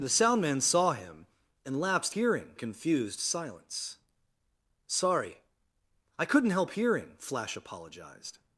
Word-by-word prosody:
The 135 - -4
soundman 175 - +4
saw 175 +3 +5
him 85 - -14 0.4
and 135 +1 -5
lapsed 190 +4 0
hearing 225 +2 -1
confused 115 +1 -3
silence. 165 -9 -4 0.9
"Sorry. 185 - 0 0.7
I - - -1
couldn't 255 -8 +4
help 185 -1 0
hearing," 225 +2 -1
Flash - - -5
apologized. - - -15
175 Hz, 110 wpm, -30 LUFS, 135-215 Hz, 0.9 s, saw